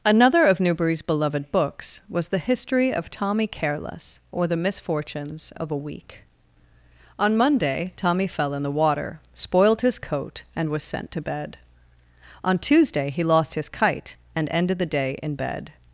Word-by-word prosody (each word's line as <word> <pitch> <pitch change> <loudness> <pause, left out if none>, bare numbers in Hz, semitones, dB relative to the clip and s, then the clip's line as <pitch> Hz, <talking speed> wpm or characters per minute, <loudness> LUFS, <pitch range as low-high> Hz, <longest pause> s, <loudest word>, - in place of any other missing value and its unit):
Another 245 +10 +7
of 190 -1 +5
Newbery's 165 -3 +1
beloved 150 -3 -1
books 145 - 0
was 170 0 -2
The 195 - 0
History 255 - +1
of 170 - -4
Tommy 205 +2 -1
Careless, 155 -5 -5
or 175 0 0
the 170 0 -1
Misfortunes 155 -4 -3
of 165 - -6
a 150 - -2
Week. 145 +1 -12 1.0
On 210 +2 +3
Monday 185 - +2
Tommy 180 +1 +1
fell 145 -6 -3
in 140 - -4
the 140 - -2
water, 155 +1 0 0.2
spoiled 205 +5 +4
his 250 -1 +2
coat, 145 -2 -6
and 165 -1 -2
was 150 -1 -1
sent - - 0
to 165 - -5
bed. 150 - -7 0.8
On 185 0 +2
Tuesday 180 - +4
he 170 +5 -2
lost 160 -1 +3
his 155 -2 -3
kite - - 0 0.2
and 160 -1 -1
ended 180 +2 0
the 180 - 0
day 140 -3 -2
in 150 -1 -5
bed. 135 - -6
165 Hz, 165 wpm, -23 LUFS, 150-195 Hz, 1.0 s, Another